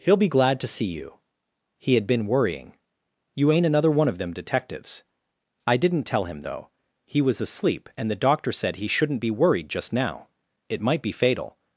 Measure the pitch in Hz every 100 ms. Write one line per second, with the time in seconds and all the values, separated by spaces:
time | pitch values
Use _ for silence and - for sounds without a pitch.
0 | - 196 196 135 127 131 127 - 101 78
1 | 69 - _ _ _ _ _ _ - 123
2 | 101 123 104 131 107 71 62 _ _ _
3 | _ _ _ - 143 160 175 147 156 151
4 | 147 92 87 85 85 131 - 73 - -
5 | _ _ _ _ _ _ - 123 175 175
6 | 117 113 90 76 71 67 71 _ _ _
7 | _ 147 135 - 107 - 185 92 - -
8 | 113 101 131 151 - - 95 87 107 -
9 | 147 127 113 107 170 101 76 92 - 120
10 | 120 64 - _ _ _ _ 110 110 156
11 | 107 - 123 117 60 _ _